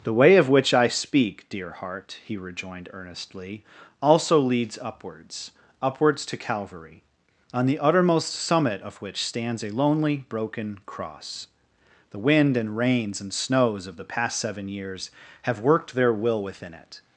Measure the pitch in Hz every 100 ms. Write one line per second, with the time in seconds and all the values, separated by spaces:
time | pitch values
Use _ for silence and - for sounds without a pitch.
0 | - 110 143 190 135 135 - 131 120 -
1 | - 143 107 - _ 101 90 82 92 95
2 | - - - 104 92 87 95 90 87 98
3 | 90 85 - 98 92 107 _ - - _
4 | 143 160 - 160 127 123 113 - 123 -
5 | 95 80 82 - - _ _ _ 131 127
6 | 151 143 - - - 110 98 87 78 78
7 | _ _ _ _ _ 123 127 156 147 180
8 | 180 160 - - - 165 135 98 101 -
9 | 101 - - 120 117 117 107 107 147 156
10 | 151 143 127 110 110 120 107 98 - -
11 | 85 76 - - - _ _ _ _ _
12 | _ 104 117 156 143 120 110 107 123 123
13 | 107 98 98 - - 131 123 101 92 82
14 | 82 - 117 - 110 101 98 98 95 92
15 | - - - - - 107 120 160 - 127
16 | 123 107 117 110 98 95 90 80 _ -
17 | _